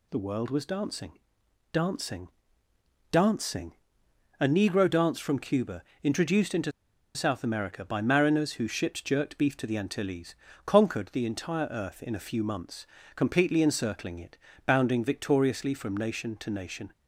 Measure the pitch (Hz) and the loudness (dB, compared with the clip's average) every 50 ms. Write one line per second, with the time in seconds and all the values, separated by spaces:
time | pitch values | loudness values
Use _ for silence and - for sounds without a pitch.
0 | _ _ - - 95 98 101 110 117 120 131 147 143 - 190 196 208 - - - | _ _ -6 -4 -4 -2 -4 -4 -4 -2 -4 -4 -4 -4 -6 -6 -6 -6 -8 -10
1 | - 82 - _ _ _ _ _ _ _ _ _ _ _ - 160 165 180 - - | -12 -14 -14 _ _ _ _ _ _ _ _ _ _ _ -2 0 0 0 -2 -6
2 | - - 107 87 90 87 _ _ _ _ _ _ _ _ _ _ _ _ _ _ | -8 -8 -8 -10 -12 -16 _ _ _ _ _ _ _ _ _ _ _ _ _ _
3 | _ _ - 160 190 220 208 - - - - 95 82 85 - _ _ _ _ _ | _ _ 4 4 6 4 2 0 -4 -6 -6 -6 -8 -8 -14 _ _ _ _ _
4 | _ _ _ _ _ _ _ _ 147 135 147 190 208 208 170 196 190 175 - 165 | _ _ _ _ _ _ _ _ 2 4 6 4 4 4 6 4 4 4 4 4
5 | 165 165 151 - - - 143 127 - - 151 131 117 - 92 85 - _ _ _ | 2 2 0 -2 -2 -2 -2 -2 0 0 0 0 0 -2 -8 -12 -12 _ _ _
6 | - 147 143 - 175 143 185 214 190 - - 170 160 156 - _ _ _ _ _ | -2 0 2 2 2 4 4 2 2 2 0 -2 -2 -2 -6 _ _ _ _ _
7 | _ _ _ - - 156 127 - - 120 110 107 101 92 - - 98 - 110 107 | _ _ _ 0 0 0 0 0 -2 -2 0 0 -2 -4 -6 -10 -8 -4 -4 -2
8 | 107 117 135 143 147 151 151 151 151 143 - - 117 107 - - - - - - | 2 4 4 6 6 6 4 2 0 -2 -4 -4 -4 -4 -2 -2 -2 -2 -4 -6
9 | - - 139 139 151 - - - 147 143 - - - 110 110 107 98 92 - - | -4 -2 -2 -2 -2 -4 -2 -2 -2 -2 0 -4 -6 -4 -4 -4 -4 -4 -6 -6
10 | 104 95 92 87 85 - - _ - - - - _ - - 208 214 175 - 107 | -6 -6 -6 -10 -12 -16 -20 _ -20 -20 -20 -16 _ 6 6 6 6 6 2 -4
11 | 98 - - 131 120 113 110 - - - 165 160 151 - 117 113 98 92 - - | -6 -4 -4 -2 -2 -2 -4 -6 -6 -6 -4 -4 -4 -4 -4 -6 -6 -6 -8 -10
12 | - 120 113 95 - - - 113 107 104 107 92 87 - - - - _ - - | -8 -6 -6 -6 -6 -4 -2 -2 0 0 -2 -4 -6 -10 -14 -18 -18 _ -20 -20
13 | - - - - 131 123 - 180 185 - - 160 160 151 143 - 135 110 98 - | -20 -20 -2 -2 -2 2 4 2 2 4 2 2 2 2 2 0 -4 -4 -4 -6
14 | - 92 87 85 85 - - _ _ - - - _ - 131 135 131 117 127 120 | -8 -10 -10 -10 -14 -16 -20 _ _ -20 -20 -6 _ 2 4 4 4 4 2 2
15 | 110 135 139 - - - 147 135 135 131 123 - - 139 139 - - 110 98 101 | 2 0 -2 -2 0 2 2 4 4 2 0 -2 -4 -6 -6 -4 -6 -6 -4 -2
16 | 110 113 110 - - 117 107 - - 117 104 98 92 87 - - - - - _ | -4 -4 -4 -6 -6 -8 -8 -6 -6 -6 -6 -6 -6 -10 -10 -12 -12 -14 -16 _
17 | _ | _